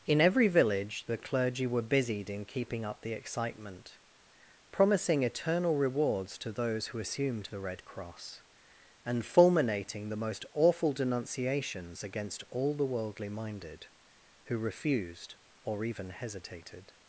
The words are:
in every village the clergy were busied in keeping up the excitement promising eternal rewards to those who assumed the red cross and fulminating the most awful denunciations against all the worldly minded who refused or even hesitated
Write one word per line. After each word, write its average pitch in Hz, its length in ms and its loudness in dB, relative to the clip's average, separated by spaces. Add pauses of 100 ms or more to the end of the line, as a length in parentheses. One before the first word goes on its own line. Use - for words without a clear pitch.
in 151 140 6
every 202 280 6
village 110 580 4
the 113 120 -2
clergy 127 480 0
were 120 160 2
busied 113 480 0
in 101 160 -6
keeping 117 400 -4
up - 160 -6
the 113 100 -4
excitement 107 880 -8 (720)
promising 185 500 4
eternal 165 540 0
rewards 131 640 0
to 113 140 -8
those 113 360 -2
who 120 100 -6
assumed 113 520 -4
the 101 100 -6
red 92 240 -6
cross - 580 -12 (640)
and 120 220 -2
fulminating 113 840 4
the 107 80 -4
most 110 380 -4
awful 160 380 4
denunciations 127 1120 -4
against 104 460 -8
all 135 260 -2
the 147 120 0
worldly 110 420 -4
minded 104 600 -8 (560)
who 120 140 -4
refused 110 760 -4 (300)
or 107 200 -2
even 101 260 -6
hesitated 92 840 -12 (160)